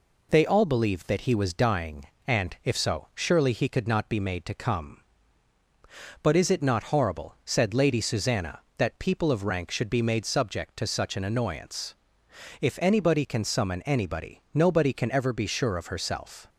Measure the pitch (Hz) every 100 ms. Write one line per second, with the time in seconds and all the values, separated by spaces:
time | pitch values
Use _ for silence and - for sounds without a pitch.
0 | _ _ _ 156 160 202 196 123 113 92
1 | - 101 - 110 98 - 120 95 80 76
2 | 71 _ - 113 87 - - - - 82
3 | - - - 175 135 113 139 131 107 110
4 | - 110 98 90 - 101 - 92 73 -
5 | _ _ _ _ _ _ _ _ - -
6 | - - 156 160 185 185 135 113 - 151
7 | 117 80 76 - - - 110 117 139 120
8 | - 110 127 113 80 - _ - 120 _
9 | - 185 160 113 98 90 85 - 110 120
10 | 113 113 - 151 113 107 80 - 107 -
11 | 101 - 98 120 113 80 - - - -
12 | _ _ _ - - - 139 - 180 214
13 | 170 156 135 117 104 - 98 90 139 139
14 | 90 82 76 - _ 143 175 170 139 -
15 | 117 135 127 120 101 - 127 87 - 90
16 | - 85 - - -